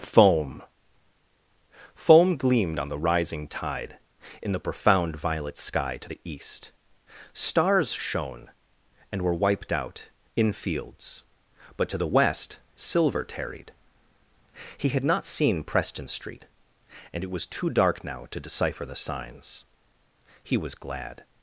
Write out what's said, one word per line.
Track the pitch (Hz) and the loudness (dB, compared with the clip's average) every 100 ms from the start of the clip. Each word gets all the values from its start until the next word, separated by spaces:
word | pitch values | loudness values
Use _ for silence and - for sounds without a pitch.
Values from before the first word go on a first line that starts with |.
Foam | - - 101 82 71 67 - _ _ _ _ _ _ _ _ _ _ - - | 6 8 8 6 -2 -10 -16 _ _ _ _ _ _ _ _ _ _ -20 -20
foam | - - 160 180 | -6 8 10 10
gleamed | 156 131 123 90 78 | 2 2 4 2 -2
on | 71 | -4
the | 73 | 0
rising | 82 87 85 78 76 | 2 2 0 -6 -8
tide. | - 78 65 58 - _ _ - - | -6 -6 -6 -10 -16 _ _ -20 -8
In | 104 | -4
the | 92 | -2
profound | 87 - - 95 85 | -4 0 4 4 2
violet | 78 85 80 73 - | -2 -4 -2 -6 -6
sky | - 80 69 64 | -4 -2 -4 -8
to | - | -10
the | - | -10
east | 87 71 - - - _ _ _ _ - - | -8 -10 -10 -12 -16 _ _ _ _ -20 -12
stars | - - - 175 196 139 | -4 0 2 4 2 2
shone | - - - 71 58 58 _ _ _ _ _ _ | -2 -4 -4 -4 -10 -18 _ _ _ _ _ _
and | 101 | -2
were | 90 | 0
wiped | 85 98 101 - | 4 2 2 -2
out, | 80 60 - - _ _ - | -4 -4 -12 -20 _ _ 0
in | 110 | 0
fields; | 98 98 76 60 - - - _ _ _ _ - - | 0 -4 -4 -6 -14 -14 -14 _ _ _ _ -20 -4
but | 92 | -2
to | 90 | 0
the | 82 | 2
west, | 113 117 - - - _ - | 4 2 0 -8 -12 _ -8
silver | - 170 156 - | 0 2 2 0
tarried. | 64 - 62 - - _ _ _ _ _ _ _ _ - - - | -6 -8 -8 -10 -16 _ _ _ _ _ _ _ _ -20 -18 -4
He | 139 | -2
had | 131 | 0
not | 135 196 - | 0 0 0
seen | - 143 87 | 2 2 2
Preston | - 98 - - - | 0 0 0 -6 -8
Street, | - 101 95 - _ _ _ _ - - | -8 -8 -14 -20 _ _ _ _ -20 -8
and | 87 | -6
it | 92 | -4
was | 90 | -4
too | - - 175 | -4 -2 0
dark | 113 92 - | 4 2 2
now | 76 64 60 | -8 -10 -10
to | - | -10
decipher | 71 - 80 - | -4 0 0 -2
the | 69 | -8
signs. | 65 - 69 58 58 - - - _ _ _ _ _ _ - | -6 -6 -6 -8 -14 -12 -12 -14 _ _ _ _ _ _ -20
He | - 120 | -2 -2
was | 76 | -2
glad. | - 69 67 58 58 - _ | -8 -8 -8 -10 -14 -20 _